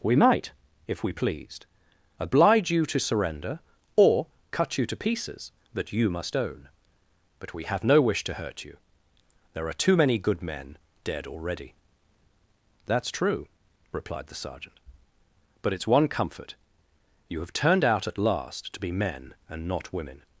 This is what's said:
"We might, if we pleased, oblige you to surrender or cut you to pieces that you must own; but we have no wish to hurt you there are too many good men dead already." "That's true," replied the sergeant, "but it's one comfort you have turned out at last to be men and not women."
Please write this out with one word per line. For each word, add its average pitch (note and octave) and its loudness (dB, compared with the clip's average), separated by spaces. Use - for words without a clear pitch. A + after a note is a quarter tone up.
"We A2+ 4
might, F#3+ 4
if - -4
we F#2+ -2
pleased, D#2+ -4
oblige E3+ 6
you E3 2
to - -2
surrender G2 -2
or D#3+ 6
cut - -2
you B2+ 2
to - -6
pieces - -6
that - -4
you A2 2
must F2 -4
own; C#2+ -6
but - -12
we E2 -8
have - -4
no C#3 6
wish A2 0
to F2 -6
hurt D#2+ -10
you - -18
there E2 -4
are - -4
too F#3+ 6
many C#3 4
good F#2+ 0
men D2 -10
dead D2 -6
already." D#2+ -8
"That's A#2+ -2
true," E3 -2
replied D2 -8
the - -12
sergeant, - -14
"but G#2 0
it's F#2 -4
one C#3 6
comfort - -4
you E2 -6
have E2+ -10
turned F3 4
out A2 2
at - -6
last G2 -2
to - -14
be F2 -4
men D#2+ -4
and E2 -8
not F2+ -6
women." C#2+ -8